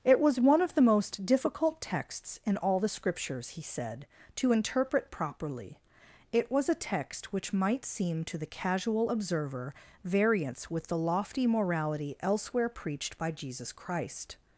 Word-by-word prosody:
It 260 0 +8
was 295 -4 +5
one 285 +6 +8
of 365 - +1
the 310 - +5
most 210 -4 +5
difficult 310 +6 +2
texts - - -6
in 205 -3 +1
all 190 0 +2
the 215 - +1
Scriptures, 140 -10 -4
he 165 - -10
said, 120 -2 -7 0.3
to 255 -2 +3
interpret 260 +5 +2
properly. 150 -5 -7 0.5
It 235 +1 +2
was 280 +5 +2
a 335 - +4
text - - -5
which 195 +1 -4
might 200 +7 +1
seem 170 -5 -2
to 170 - -6
the 155 - -6
casual 195 +8 0
observer 150 - -3 0.3
variance 190 - +2
with 165 -1 -4
the 170 - -1
lofty 190 +10 0
morality 155 - 0
elsewhere 215 +5 0
preached 150 -11 -6
by 165 0 -2
Jesus 130 -6 -8
Christ. - - -6
195 Hz, 155 wpm, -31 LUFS, 160-235 Hz, 0.5 s, It